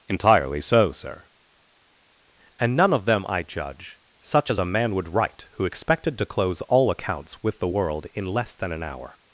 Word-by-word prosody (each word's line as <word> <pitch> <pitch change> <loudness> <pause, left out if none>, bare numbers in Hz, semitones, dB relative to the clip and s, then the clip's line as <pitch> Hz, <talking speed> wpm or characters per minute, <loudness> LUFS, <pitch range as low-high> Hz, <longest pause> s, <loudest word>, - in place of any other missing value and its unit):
"Entirely 70 +2 +4
so, 110 -4 +5
sir." - - -9 1.3
"And 120 +1 +1
none 190 +4 +6
of 95 - 0
them, 110 -4 +3
I 90 -3 -2
judge, 70 -4 -10 0.2
such 150 -3 +2
as 110 -6 0
a 95 - +1
man 110 +4 0
would 85 -3 -4
write - - -1
who - - -3
expected - - -1
to - - 0
close 90 -3 -2
all 130 +1 +4
accounts 80 -7 -6
with 110 0 -2
the 90 - -2
world 90 -5 -2
in 105 - -6
less 115 +5 -3
than 90 -4 -6
an 80 0 -7
hour?" 70 -5 -11
95 Hz, 185 wpm, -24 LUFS, 80-115 Hz, 1.3 s, none